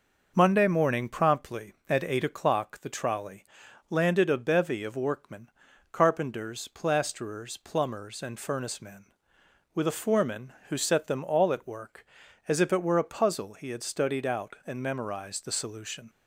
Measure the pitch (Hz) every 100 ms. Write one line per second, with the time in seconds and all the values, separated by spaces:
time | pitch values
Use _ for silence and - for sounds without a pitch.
0 | _ _ _ - 185 196 202 165 151 120
1 | 120 - 160 143 - 120 107 _ - 139
2 | - 131 147 - 156 110 107 - 123 -
3 | 123 107 101 98 _ - - - _ 160
4 | 175 175 170 135 120 170 165 113 107 127
5 | 135 143 _ 104 117 _ - _ _ -
6 | 165 165 143 113 110 120 - - 165 151
7 | 139 - 110 107 117 - - 160 135 107
8 | 104 - 131 117 - 135 123 - 104 98
9 | _ _ _ _ _ _ _ - 156 -
10 | - 220 143 107 127 - - 143 - 160
11 | - 135 151 156 180 139 - 110 110 -
12 | _ - - _ - 151 175 185 175 170
13 | 165 - 220 175 101 107 135 117 - -
14 | 135 135 131 120 101 - - 127 135 135
15 | 110 101 98 - - - 117 110 107 -
16 | 113 _